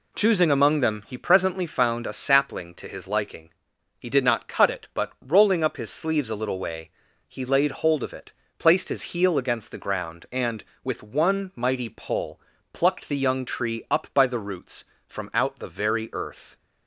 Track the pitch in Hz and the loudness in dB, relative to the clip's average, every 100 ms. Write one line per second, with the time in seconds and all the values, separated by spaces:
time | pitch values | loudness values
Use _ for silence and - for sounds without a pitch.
0 | _ - 226 196 170 139 143 156 120 107 | _ 0 2 4 4 6 4 4 0 -2
1 | - 127 - 185 190 180 170 - 120 117 | -10 -12 2 4 4 -2 -4 0 0 0
2 | 113 - - 139 - 101 85 85 98 95 | -6 -6 2 2 2 -8 -8 -14 -10 -10
3 | 90 107 104 82 80 _ _ _ _ _ | -2 -2 -2 -12 -18 _ _ _ _ _
4 | 120 135 127 117 - - 208 - - - | 0 2 2 0 -4 4 4 4 -6 -4
5 | 104 _ 120 175 208 180 156 - 113 - | -4 _ 4 6 6 4 0 -2 -8 -6
6 | 160 156 113 104 104 95 87 82 82 _ | 0 0 0 -4 -2 -2 -4 -6 -10 _
7 | _ _ _ - 127 135 147 - 160 156 | _ _ _ -8 0 2 2 0 0 0
8 | 117 78 - _ _ _ - 190 - 113 | -2 -8 -16 _ _ _ 2 2 0 -6
9 | - 165 180 151 123 117 - 107 98 98 | -6 0 2 2 -2 -4 -6 -8 -4 -2
10 | 82 85 - 131 123 110 - _ 131 123 | -4 -10 -8 -4 -4 -4 -12 _ -6 -6
11 | 107 127 175 196 190 - 123 127 117 - | -4 0 0 0 -6 -4 -2 -2 -6 -10
12 | - 110 80 78 _ _ _ - 175 - | -4 -2 -2 -10 _ _ _ 0 0 0
13 | - 143 131 131 127 - 117 113 - 156 | -6 0 0 0 -4 -4 -4 -4 -2 -2
14 | - - 131 120 101 92 - - - _ | 0 2 2 0 -4 -8 -8 -16 -16 _
15 | _ - 101 113 135 _ 101 85 107 113 | _ -10 -4 -2 -2 _ -12 -4 -2 -2
16 | 110 90 78 - - _ _ _ | -4 -6 -8 -10 -20 _ _ _